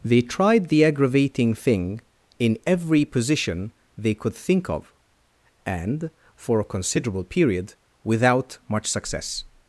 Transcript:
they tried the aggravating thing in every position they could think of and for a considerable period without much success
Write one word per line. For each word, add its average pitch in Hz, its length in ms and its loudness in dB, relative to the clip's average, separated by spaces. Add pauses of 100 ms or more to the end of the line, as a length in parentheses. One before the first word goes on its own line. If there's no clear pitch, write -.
they 120 180 4
tried 190 480 2
the 151 140 4
aggravating 139 680 2
thing 101 480 -2 (380)
in 113 260 2
every 160 380 2
position 113 680 -2 (260)
they 107 160 0
could 107 200 -4
think 185 360 -2
of - 240 -6 (720)
and 110 440 -4 (260)
for 113 240 0
a 101 40 -2
considerable 95 600 -4
period 104 500 0 (300)
without 123 540 2 (100)
much 107 200 -2
success - 560 -8 (240)